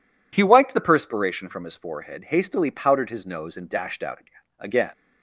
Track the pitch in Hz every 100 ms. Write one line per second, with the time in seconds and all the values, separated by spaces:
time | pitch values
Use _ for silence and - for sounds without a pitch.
0 | _ _ _ - 196 247 277 214 - 151
1 | - 110 95 - 92 95 85 - 87 76
2 | 73 71 - 160 190 233 147 - 143 135
3 | 120 113 92 85 80 92 90 98 92 -
4 | 76 - _ _ _ _ 104 120 98 -
5 | _ _